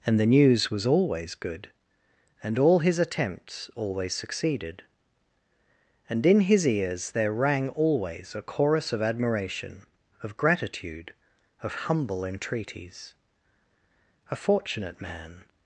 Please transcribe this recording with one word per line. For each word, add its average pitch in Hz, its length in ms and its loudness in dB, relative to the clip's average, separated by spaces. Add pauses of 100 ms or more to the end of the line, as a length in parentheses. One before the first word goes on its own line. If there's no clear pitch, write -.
And 113 140 4
the 110 60 6
news 127 460 6
was 104 160 -2
always 123 480 0
good, 92 340 -10 (720)
and 110 160 -4
all 165 220 6
his 165 180 2
attempts - 760 -4
always 95 400 -4
succeeded, 113 640 -6 (1300)
and 113 160 -2
in 202 160 8
his 185 260 4
ears 95 440 -2
there 107 200 0
rang 135 380 0
always 104 640 -2
a 104 80 -8
chorus 151 520 0
of 107 100 -2
admiration, 110 800 -4 (400)
of 104 140 -10
gratitude, 95 760 -2 (480)
of - 240 -8
humble 101 400 -2
entreaties. 95 880 -10 (1160)
A 135 40 -2
fortunate 156 640 -2
man. 87 440 -12 (220)